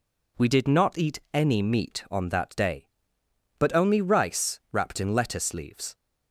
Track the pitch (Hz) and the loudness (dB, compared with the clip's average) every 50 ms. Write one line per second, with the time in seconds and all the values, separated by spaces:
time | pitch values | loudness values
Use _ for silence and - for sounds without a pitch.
0 | _ _ _ _ _ _ _ - 123 120 131 135 120 139 139 165 196 - - - | _ _ _ _ _ _ _ 0 2 4 4 2 4 4 2 4 2 2 0 -2
1 | 170 151 - - _ _ - 147 156 151 123 104 101 104 120 113 87 - _ - | -4 -4 -4 -8 _ _ -2 0 2 2 2 2 0 0 0 0 -2 -4 _ -14
2 | - - - 98 92 87 95 90 - _ - - 104 92 78 69 _ _ _ _ | -10 -6 -4 -4 -2 -2 -2 -2 -4 _ -4 -2 -2 -2 -2 -6 _ _ _ _
3 | _ _ _ _ _ _ _ _ _ _ _ _ 147 147 - 165 180 202 208 214 | _ _ _ _ _ _ _ _ _ _ _ _ 0 2 4 2 2 4 2 0
4 | 196 180 214 185 107 85 - - - - - - _ _ - 104 92 - - - | 2 2 2 2 2 0 -4 -6 -6 -6 -8 -10 _ _ -2 -2 -2 -2 -4 -4
5 | 98 98 104 120 117 - - 82 - - - 85 73 - - - - - - _ | -2 0 0 0 -2 -2 -6 -6 -6 -6 -6 -8 -10 -12 -14 -14 -14 -14 -14 _
6 | _ _ _ _ _ _ | _ _ _ _ _ _